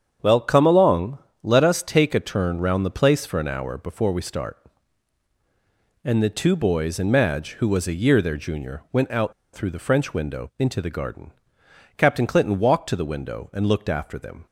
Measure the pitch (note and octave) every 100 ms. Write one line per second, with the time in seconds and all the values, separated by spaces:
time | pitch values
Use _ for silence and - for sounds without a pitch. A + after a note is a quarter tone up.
0 | _ _ G#2 A#2+ - C#3+ D#3 F3+ F#3 F2
1 | F#2+ C#3 _ _ G#2+ B2 D#3+ E3+ - D#3+
2 | D3+ A2+ - G#2+ F2+ E2+ F2+ F#2 F#2+ -
3 | C#3 D3 - F2 D2 C2+ C2 B1+ - -
4 | A2 F2+ - E2 B1 - _ _ _ _
5 | _ _ _ _ _ _ _ _ _ _
6 | - A2+ G#2+ - E3+ F#3 A2 E2+ D#2+ E2
7 | F#2+ C3+ G2+ D2 D#2 - A2+ G2 F2+ E2+
8 | B2 B2+ E2+ D2+ - D2+ C2 C#2+ _ B2+
9 | C3 A#2 A2 _ _ - G2 F2 - C#3
10 | C#3 F2 D2+ C2 B1 - C3 G#2 E2+ -
11 | C2 G1+ G1+ _ _ _ _ - _ -
12 | D3 - A#2+ F3 A#2+ G2 A#2 D#3 - F2+
13 | D2+ D2 B1+ A1+ - G2+ G#2 G#2 - D2
14 | - C#2+ - G1+ E2+